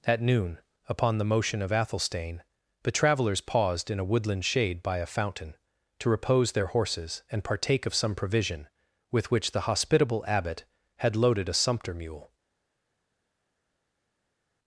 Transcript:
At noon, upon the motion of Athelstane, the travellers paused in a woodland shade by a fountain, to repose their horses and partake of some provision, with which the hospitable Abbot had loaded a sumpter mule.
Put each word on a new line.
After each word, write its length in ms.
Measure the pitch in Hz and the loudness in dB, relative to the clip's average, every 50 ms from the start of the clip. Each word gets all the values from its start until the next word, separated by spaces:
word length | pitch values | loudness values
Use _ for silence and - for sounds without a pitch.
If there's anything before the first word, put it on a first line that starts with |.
| _ | _
At 160 | - 120 113 | 2 0 2
noon, 380 | 117 123 127 117 95 85 82 - _ _ _ _ _ - | 4 4 4 4 2 0 -4 -10 _ _ _ _ _ -8
upon 280 | 120 - 127 117 110 | -2 2 2 2 2
the 80 | 107 104 | 2 2
motion 360 | 107 110 113 104 - - 107 | 2 2 2 2 0 -2 -2
of 100 | 98 95 | -2 0
Athelstane, 720 | 107 110 113 - - 101 - - - 87 82 82 85 85 - _ _ _ _ _ _ _ _ | 0 0 0 0 -2 -4 -4 -2 -4 -4 -6 -6 -10 -12 -14 _ _ _ _ _ _ _ _
the 80 | 123 | -4
travellers 500 | - - - 151 151 135 123 107 98 - | 0 4 4 4 4 4 2 0 0 -2
paused 500 | _ - - 120 107 92 90 85 - - | _ 0 0 2 2 2 0 -2 -4 -4
in 80 | 107 98 | -4 -4
a 40 | 95 | -2
woodland 400 | 92 110 120 107 107 101 95 90 | 0 0 0 0 0 -2 -2 -2
shade 360 | - - 135 117 92 90 87 | 0 0 0 0 0 -2 -4
by 160 | - 98 92 | -4 -2 -2
a 80 | 90 85 | -2 -4
fountain, 500 | - - 117 104 101 - - - 80 - _ _ _ _ _ _ _ _ _ | -4 -2 -2 -2 -2 -4 -8 -12 -12 -14 _ _ _ _ _ _ _ _ _
to 100 | - 120 | 0 0
repose 440 | 110 107 - - 131 127 123 113 - | 0 2 2 2 4 4 4 2 0
their 140 | 107 98 | -2 -2
horses 540 | 90 - 120 107 - - - 82 80 - - _ _ | 0 0 0 0 0 -4 -6 -6 -8 -10 -12 _ _
and 140 | - 107 - | -6 -6 -2
partake 420 | - 107 - - - 139 127 - | -2 -4 -2 0 0 0 0 0
of 80 | 107 - | -2 -2
some 220 | - - 110 98 | -2 -2 -2 -2
provision, 520 | - 101 95 107 113 98 - 87 76 76 _ _ _ _ _ _ _ _ _ | -4 -2 0 0 0 0 0 -6 -8 -10 _ _ _ _ _ _ _ _ _
with 180 | - 117 - - | -2 -2 2 2
which 220 | 123 110 - - | 0 0 0 -2
the 100 | - 101 | -4 -2
hospitable 640 | - - 107 - - - 156 151 151 117 117 107 - | 0 0 0 0 2 2 4 2 4 2 0 -4 0
Abbot 360 | 101 104 101 85 85 82 - - _ _ _ _ _ _ | 0 0 0 0 -2 -6 -6 -12 _ _ _ _ _ _
had 180 | - - 117 104 | -2 -2 0 2
loaded 320 | 110 120 123 117 101 92 | 4 4 4 4 2 0
a 60 | 87 - | -2 0
sumpter 400 | - - 127 123 113 - 95 87 | 0 0 0 0 -2 -4 -8 -8
mule. 380 | 85 82 80 78 - - _ _ _ _ _ _ _ _ _ _ _ _ _ _ _ _ _ _ _ _ _ _ _ _ _ _ _ _ _ _ _ _ _ _ _ _ _ _ _ _ _ _ _ _ _ _ _ _ | -8 -10 -10 -12 -14 -16 _ _ _ _ _ _ _ _ _ _ _ _ _ _ _ _ _ _ _ _ _ _ _ _ _ _ _ _ _ _ _ _ _ _ _ _ _ _ _ _ _ _ _ _ _ _ _ _